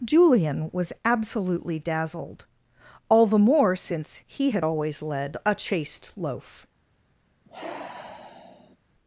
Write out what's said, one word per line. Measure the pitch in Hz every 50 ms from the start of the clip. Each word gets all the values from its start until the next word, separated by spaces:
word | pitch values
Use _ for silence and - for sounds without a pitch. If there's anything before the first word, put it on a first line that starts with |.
| 247
Julian | - 294 330 359 330 262 214 160 151 135 151 156 156 -
was | 180 175 - - _ -
absolutely | 226 240 226 220 - - 226 185 180 175 170 - 175 165
dazzled, | 160 156 165 160 160 160 156 - 170 143 - - - - _ _ _ _ _ _ _ - - - - _
all | _ 220 226 233
the | 202 214
more | 208 208 226 294 320 240 185 185
since | 180 - - 180 156 156 - - - _
he | _ - - 269
had | 277 226 185
always | 156 160 160 156 151 156 147 -
led | 156 156 147 139 139 151 156 - _
a | 208 208
chaste | - - - 202 170 147 - - - - - -
loaf. | 202 175 147 123 - - - - - - _ _ _ _ _ _ _ _ _ _ _ _ _ _ _ _ _ - - - - - - - - - - - - - - - - - - - - - - - _ _ _ _ _ _ _ _